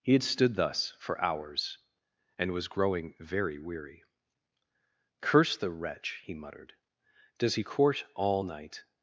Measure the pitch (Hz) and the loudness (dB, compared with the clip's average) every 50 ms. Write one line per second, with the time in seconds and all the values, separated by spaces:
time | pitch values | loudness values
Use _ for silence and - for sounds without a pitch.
0 | _ 127 131 131 123 - - - 131 123 110 92 85 73 - - - - - _ | _ 6 6 6 6 2 2 4 4 4 4 2 0 0 0 -4 -6 -6 -8 _
1 | - - 90 - - 87 80 78 76 73 73 - - - - - _ _ _ _ | -6 -6 -2 0 0 0 0 -2 -4 -6 -6 -6 -6 -6 -12 -14 _ _ _ _
2 | _ _ _ _ _ _ _ - 90 92 90 87 82 - - 98 98 98 95 87 | _ _ _ _ _ _ _ -2 -2 -2 0 -4 -4 -4 0 2 2 2 2 -2
3 | 82 80 - _ 82 80 87 98 101 82 76 73 76 87 87 80 73 69 73 - | -4 -8 -14 _ -10 -4 -2 -2 -2 -2 -4 -6 -8 -8 -8 -8 -10 -12 -16 -20
4 | _ _ _ _ _ _ _ _ _ _ _ _ _ _ _ _ _ _ _ _ | _ _ _ _ _ _ _ _ _ _ _ _ _ _ _ _ _ _ _ _
5 | _ _ _ _ - - - 147 165 - - - 107 92 85 82 82 82 71 - | _ _ _ _ -2 4 6 6 6 4 -2 -4 -4 -6 -6 -6 -6 -8 -8 -8
6 | - - - - - - 90 78 76 71 - - 71 - - _ _ _ _ _ | -10 -10 -10 -10 -12 -12 -12 -10 -12 -14 -14 -16 -20 -20 -20 _ _ _ _ _
7 | _ _ _ _ - _ _ _ 120 117 - 117 104 - - - 139 143 139 - | _ _ _ _ -20 _ _ _ 0 0 0 -2 -4 -2 2 4 4 4 4 0
8 | - - _ - 98 101 98 98 95 90 80 76 78 80 - - - _ _ _ | -8 -10 _ 0 2 2 2 2 0 -4 -6 -10 -12 -14 -16 -18 -18 _ _ _